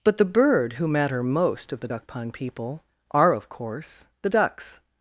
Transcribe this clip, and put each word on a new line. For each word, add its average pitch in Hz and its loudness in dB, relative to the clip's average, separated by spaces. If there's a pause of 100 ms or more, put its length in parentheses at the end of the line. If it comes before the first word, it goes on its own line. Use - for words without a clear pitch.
But 208 4
the 208 6
bird 185 2
who 156 -2
matter 143 0
most 135 0
of 123 -6
the 123 -8
Duck 117 -8
Pond 117 -10
People, 127 -8 (280)
are, 156 4
of 107 -6
course, - -12 (140)
the 202 -2
Ducks. - -2 (200)